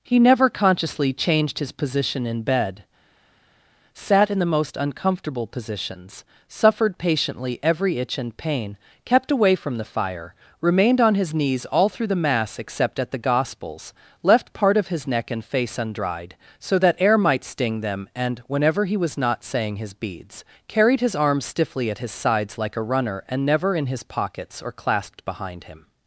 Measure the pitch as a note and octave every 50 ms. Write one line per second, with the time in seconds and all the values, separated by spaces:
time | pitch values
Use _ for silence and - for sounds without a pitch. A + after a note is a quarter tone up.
0 | _ - B3 B3 A#3+ B3 C4 A3+ C4 B3 - - G#3 F#3+ F#3 - - D3+ - -
1 | C#3+ C3+ C3 - - F#3 D#3+ D#3 D3+ D3 - - C#3+ B2 - - D3+ C3 B2 C#3
2 | C3+ - - C#3 B2 A#2 A#2 A#2 A2 C3 C3 B2+ A2 G2 F#2+ - - _ _ _
3 | _ _ _ _ _ _ _ _ _ _ _ _ _ _ _ _ _ _ _ -
4 | - - G3+ G3 G#3 G3+ G3+ G3 F3 E3+ E3 D3+ D#3 - - - C#3+ C#3+ C3+ -
5 | - F#3+ F#3 F3 - D#3 C3 B2+ A#2 G#2+ - B2+ G#2+ - G#2+ G2 - - G2 F2+
6 | F2+ G2+ - - - _ _ _ _ _ - - - A3 G#3+ - A3+ G#3+ F3+ _
7 | F3 F3+ D#3+ D3+ - - G#2+ E2 B2+ B2+ B2 - - D#3+ E3 D3+ F#3+ G3 D#3 A#2+
8 | B2+ - - - B2 A#2+ - - - D#3+ D3+ B2+ A2 G2+ G#2 _ _ _ _ _
9 | _ - A#3+ C4 - - D4 B3 G#3+ F#3+ F#3+ F3+ - D3+ B2+ A2+ G#2+ - - A2+
10 | G2+ F#2+ F#2 E2+ E2 F2 _ _ _ - _ _ - F3 F3+ F#3+ G3+ A#3 B3+ B3
11 | A#3+ A3 G#3 G3 F#3+ D#3 D3+ D#3 D3 C#3 C3 B2 - - - D#3+ F#3+ G#3+ - -
12 | A#3 F#3+ G3 F3+ E3 D3 C3 A2+ A2 - - - A2+ - - - C3+ A#2+ _ -
13 | B2+ - - B2 - C3 B2 B2 C3+ - - _ - E2+ D#2 D#2+ - - _ _
14 | _ _ _ _ - F3+ G#3+ B3 - _ _ - G#3+ G3 G3+ G#3+ F#3+ - F3+ D3+
15 | - C3+ B2 A#2 A2+ - A#2+ A2+ G#2+ _ - C3 B2 A#2 - - A#2 A2 G#2 -
16 | G2+ F2+ E2+ E2+ F2 F2+ - _ _ - _ _ - - G3+ F3+ F#3 F3+ E3 -
17 | F3+ G3+ A3 G#3+ G3 E3 C3+ B2 - - - - B2+ A2+ A2 A2 G#2+ G#2 G2 G2
18 | G2 - _ B2 B2+ B2 B2 A#2 - - C3+ C#3+ D3 D#3 D#3 F#3+ G#3 F3 G#3 G3+
19 | F3+ D#3 - C#3+ C3+ A#2+ A#2+ - - - - B2 A2 G#2+ G#2 G2+ A2 G2+ G2 _
20 | A#2+ G2+ F2 D#2+ - - - - - _ - _ _ - - A3 G#3+ A#3 C4+ B3
21 | A#3+ A#3+ - D3 D3+ C#3+ C#3+ C#3+ - - - - D#3+ - - C3+ B2 A2 G#2+ -
22 | B2+ A2+ - - - C3 A2+ G#2+ G#2+ G#2 - - A2 G#2 - A#2 A2 G#2+ B2+ C3
23 | B2+ A2 G2 F#2+ - - B2+ C3+ C#3 C#3+ D3+ D3+ E3 G3 F#3+ E3 C#3+ B2+ C3+ A#2+
24 | - _ - A#2+ G#2 F#2+ - - F2 _ - - - B2 - - - C3 A2 G#2
25 | G2 - _ - _ - F2+ - G2+ F#2 F2+ F2 - - D#2+ D#2+ D#2+ _ _ _
26 | _